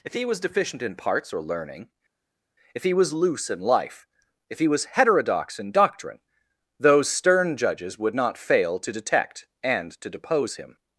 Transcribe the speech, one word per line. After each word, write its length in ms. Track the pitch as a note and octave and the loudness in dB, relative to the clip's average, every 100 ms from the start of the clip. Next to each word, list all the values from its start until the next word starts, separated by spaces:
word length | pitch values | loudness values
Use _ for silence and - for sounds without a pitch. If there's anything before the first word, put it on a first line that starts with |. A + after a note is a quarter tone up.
If 100 | - | -8
he 120 | A#3+ | -4
was 140 | B3 G3+ | -2 -2
deficient 420 | F#3 G3+ F#3 B2 | -2 -2 -2 -4
in 140 | A#2 | -8
parts 380 | F#2 G#2 A2+ - | -4 -2 -2 -2
or 100 | F2 | -8
learning, 460 | D#2 E2+ D2+ C#2 A2+ _ _ _ _ _ _ _ _ | -4 -6 -6 -12 -16 _ _ _ _ _ _ _ _
if 80 | - | -4
he 100 | F#3 | 0
was 200 | F3+ E3+ | 2 2
loose 360 | D#3 F3+ C3 - | 2 -2 -2 -6
in 100 | F2+ | -4
life, 460 | G2+ A#2+ C2 - _ _ _ _ _ | 2 2 0 -14 _ _ _ _ _
if 100 | - | -2
he 80 | D#3+ | 0
was 260 | D3 - | 0 -2
heterodox 680 | - A#3+ F3+ A2+ F2 - - | 2 4 4 2 -2 -4 -10
in 120 | G2+ | -2
doctrine, 480 | G2 G2+ - - A1 _ _ _ _ _ _ | 2 2 0 -14 -14 _ _ _ _ _ _
those 320 | C#3+ D3 C3+ | 6 6 4
stern 440 | - F#3 F#3 F3 | 0 4 4 2
judges 420 | C#3 A2+ E2 F2 G#2 | 0 -2 -2 -8 -2
would 180 | G#2+ | -2
not 240 | B2 A#2+ - | 0 -2 -4
fail 420 | - B2+ E2+ F#2 | 2 2 2 -4
to 120 | - | -6
detect 540 | A2 - D3+ - - _ _ | -10 0 0 -2 -12 _ _
and 280 | B2+ A2+ E2+ - | -4 -4 -4 -12
to 100 | G#2+ | -14
depose 460 | D#2+ - D#3 - - | -14 -4 -2 -2 -8
him. 240 | C2+ _ _ | -16 _ _